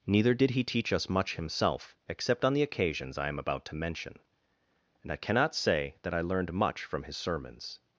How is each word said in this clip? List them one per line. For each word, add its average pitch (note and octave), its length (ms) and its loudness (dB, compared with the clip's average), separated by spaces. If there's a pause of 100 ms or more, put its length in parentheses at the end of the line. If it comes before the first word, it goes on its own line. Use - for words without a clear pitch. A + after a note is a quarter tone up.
Neither G#2+ 280 6
did C3 180 4
he B2 120 0
teach - 280 -2
us F2+ 180 0
much F#2 260 0
himself, E2 600 -2 (140)
except - 340 -2
on C3 100 2
the D3 100 2
occasions D2+ 540 -2
I C#2+ 100 -2
am C#2+ 120 -4
about C#2+ 260 -4
to - 100 -10
mention; D#2+ 400 -6 (880)
and - 80 -8
I D2+ 40 -2
cannot B2+ 400 2
say D2 480 0
that F2 100 -2
I E2+ 80 0
learned F2+ 320 0
much F#2+ 300 0
from C#2+ 200 -6
his D2 140 -10
sermons. C2 640 -6 (180)